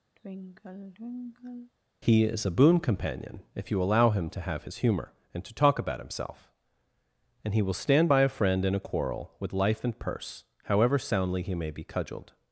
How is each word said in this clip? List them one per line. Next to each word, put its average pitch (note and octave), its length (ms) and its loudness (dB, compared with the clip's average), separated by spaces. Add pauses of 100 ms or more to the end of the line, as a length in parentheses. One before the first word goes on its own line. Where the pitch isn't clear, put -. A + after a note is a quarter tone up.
(2000)
He A2 220 4
is G#2+ 200 -4
a F#2 60 0
boon D3 300 6
companion, - 640 -4 (100)
if - 160 -10
you G2 100 0
allow G#2+ 300 4
him F#2+ 200 0
to F#2 100 -8
have E2 240 -6
his - 160 -12
humor, G#2 340 2 (220)
and F2 100 -6
to - 80 -14
talk C#3+ 260 2
about C#2+ 220 -4
himself; - 500 -10 (960)
and G2+ 100 -2
he A2 60 4
will F#2+ 140 0
stand D#3 360 4
by C3+ 140 6
a C3+ 60 4
friend F#2+ 360 2
in F#2+ 120 2
a G2 100 -4
quarrel, C2 540 -4
with F#2+ 120 -4
life G2 320 2
and A#2+ 140 -2
purse, - 460 -8 (220)
however A#2+ 340 4
soundly F#2 420 0
he F2+ 140 -4
may D#2+ 160 -4
be E2 100 -10
cudgeled. - 520 -6 (180)